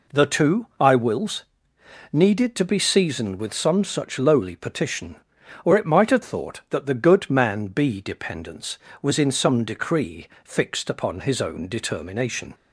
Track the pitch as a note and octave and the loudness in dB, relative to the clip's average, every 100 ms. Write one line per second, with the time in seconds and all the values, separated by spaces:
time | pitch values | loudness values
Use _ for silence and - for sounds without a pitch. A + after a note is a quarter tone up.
0 | _ C#3 C#3+ - D3 G#3 A3+ _ C3+ C3 | _ 2 2 4 2 2 -4 _ 4 4
1 | A#2 G#2 G#3 - _ _ _ _ - - | 2 -2 -4 -8 _ _ _ _ -20 -20
2 | - C#3+ G3 G3+ B3 - F3+ G3+ - G3+ | -4 4 4 4 0 -2 0 0 2 2
3 | E3+ B2+ G#2+ F#2 G#2+ - D#3 F#3 F#3+ - | 2 0 -4 -4 -8 -2 2 2 0 -4
4 | - - C3 D3 F#2 F2 A#2 - D3+ - | -6 0 4 4 2 -8 -10 -6 -4 -4
5 | E2+ - _ _ - - F3 G3+ F3 D#3+ | -10 -16 _ _ -20 -4 2 2 4 2
6 | A3 C4 - A#2 D2+ - _ D3 C3+ B2+ | 4 2 0 -8 -8 -14 _ -6 -4 2
7 | E3 G3 - C3+ A#2+ G#2 G2+ F#2+ D3 G2 | 4 4 4 2 2 0 -6 -2 -2 -2
8 | G2 G2+ - E2 E2+ - - - - - | -8 -10 -10 -10 -12 -12 -14 -14 -18 -6
9 | C#3+ C#3 C#3+ C3 D#3 A#2+ A2 G#2+ - E3 | -2 0 0 2 2 2 -2 -6 -2 -2
10 | F#2+ E2 - - _ - C3+ - - - | -2 -10 -18 -20 _ -4 -4 -6 -8 -6
11 | G#2+ F2 C3+ B2 F2+ D#2+ F2+ A2+ - F2 | -6 -4 -4 -2 -4 -6 -8 -8 -6 -8
12 | D#2+ G2 B2+ - D2+ - _ | -6 -6 -4 -6 -12 -20 _